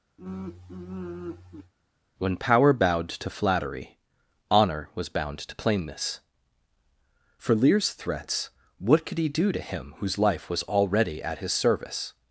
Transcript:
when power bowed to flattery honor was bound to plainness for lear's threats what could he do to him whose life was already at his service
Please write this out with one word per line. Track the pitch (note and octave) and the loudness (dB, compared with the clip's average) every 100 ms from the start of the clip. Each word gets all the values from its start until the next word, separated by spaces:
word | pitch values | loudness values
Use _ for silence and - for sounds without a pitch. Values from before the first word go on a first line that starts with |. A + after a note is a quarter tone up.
| _ _ F#3 F#3+ F#3+ F3 - F3+ F3+ F#3 F3 F3 F3 E3+ - - - _ _ _ _ _ | _ _ -10 -8 -8 -12 -14 -14 -10 -8 -8 -8 -10 -12 -16 -18 -20 _ _ _ _ _
when | F#2+ | -2
power | F#2 - A#2+ C#3+ | -2 2 6 6
bowed | B2 F#2 E2+ E2+ | 6 2 2 -2
to | - - | -8 -8
flattery | - G2+ F2+ C#2+ C2+ - _ _ _ _ _ _ | -2 0 2 -2 -8 -12 _ _ _ _ _ _
honor | G#2 G2 D2+ D2 | 6 6 0 -6
was | - F2 | -6 -4
bound | - D2+ D2+ | -2 -4 -6
to | - | -10
plainness | - A2+ G#2 D2+ - - - _ _ _ _ _ _ _ _ _ _ _ _ | -4 0 0 -2 -6 -8 -8 _ _ _ _ _ _ _ _ _ _ _ _
for | - | 2
lear's | A2 C3+ G#3 - | 6 6 4 0
threats | - - D2 - - - _ _ _ | -6 -6 -6 -4 -6 -6 _ _ _
what | G2 D#3+ | 2 2
could | - E3 | 2 -2
he | D#3+ | -2
do | D3+ G3+ | 0 0
to | - | -2
him | - E2+ C#2+ - | -4 -8 -8 -6
whose | G2+ G2+ | -4 2
life | G#2 E2 - | 2 2 -4
was | F2 | -6
already | - G#2 G2 G2+ G2 D2+ | 0 0 2 2 0 -2
at | D#2 D#2+ | -6 -6
his | F#2 | -4
service | - A#2+ G#2 - - - _ _ | 0 2 0 -4 -10 -12 _ _